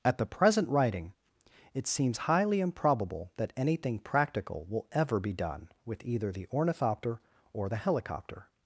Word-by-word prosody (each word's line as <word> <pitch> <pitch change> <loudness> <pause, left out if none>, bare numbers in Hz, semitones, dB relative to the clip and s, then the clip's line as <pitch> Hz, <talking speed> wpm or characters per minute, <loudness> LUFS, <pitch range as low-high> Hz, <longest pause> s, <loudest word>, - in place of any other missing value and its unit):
At 125 0 +4
the 110 - +1
present 215 - +5
writing, 110 -11 +2 0.6
it 135 - -4
seems 125 -6 +2
highly 195 +6 +4
improbable 135 - 0
that 110 - -3
anything 135 -4 0
practical 140 - 0
will 110 +3 -4
ever 145 -8 +2
be 100 +1 -3
done 80 -3 -6 0.2
with 115 -2 -8
either 115 -4 -2
the 95 0 -9
ornithopter 125 -7 0 0.3
or 100 -3 -3
the 115 - -2
helicopter. 105 - -3
120 Hz, 155 wpm, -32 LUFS, 105-145 Hz, 0.6 s, present